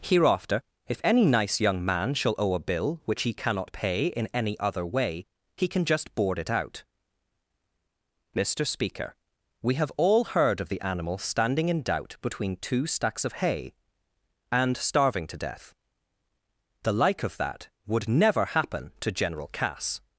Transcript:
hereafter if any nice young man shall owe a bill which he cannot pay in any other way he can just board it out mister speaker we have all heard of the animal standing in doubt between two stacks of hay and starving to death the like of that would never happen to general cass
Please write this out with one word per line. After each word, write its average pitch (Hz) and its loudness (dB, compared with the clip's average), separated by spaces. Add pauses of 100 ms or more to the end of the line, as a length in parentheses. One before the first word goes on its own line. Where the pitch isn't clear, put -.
hereafter 123 4 (260)
if - -2
any 226 6
nice 117 2
young 95 2
man 92 0
shall 120 0
owe 98 2
a 87 -2
bill 95 -2
which - -2
he 117 0
cannot 104 -2
pay 101 0
in 117 -2
any 107 0
other 95 -2
way 92 -2 (300)
he 180 0
can 180 0
just - -2
board 95 2
it 82 -4
out 85 -4 (1500)
mister 98 0
speaker - -4 (460)
we 123 2
have 143 0
all 208 4
heard 123 2
of 87 -4
the 98 -2
animal 90 -2
standing 135 0
in 165 0
doubt 82 -2
between 98 -2
two 127 -2
stacks - -4
of 120 -4
hay 92 -4 (800)
and 127 2
starving 127 0
to 78 -12
death - -8 (1120)
the 110 0
like 156 0
of 101 -4
that - -6 (180)
would 110 0
never 135 4
happen - -4 (100)
to 107 -2
general 82 -4
cass - -6 (180)